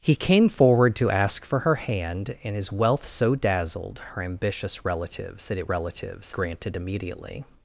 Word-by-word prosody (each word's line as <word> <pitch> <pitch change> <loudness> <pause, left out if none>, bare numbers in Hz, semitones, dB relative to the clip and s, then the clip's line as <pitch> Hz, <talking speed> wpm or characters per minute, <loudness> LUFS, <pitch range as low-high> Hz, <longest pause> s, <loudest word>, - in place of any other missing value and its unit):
He 155 - +4
came 200 - +5
forward 125 - +6
to 105 - +2
ask 100 +1 +3
for 135 - -1
her 160 +4 +3
hand, 95 - -5
and 105 -3 -6
his 100 -2 -2
wealth 115 +7 +1
so 120 +1 +3
dazzled 95 -10 -3
her - - -6
ambitious 90 +2 -4
relatives - - -5
that - - -5
it - - -6
relatives - - -5
granted 85 -1 -5
immediately. 95 0 -8
100 Hz, 165 wpm, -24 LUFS, 95-125 Hz, -, forward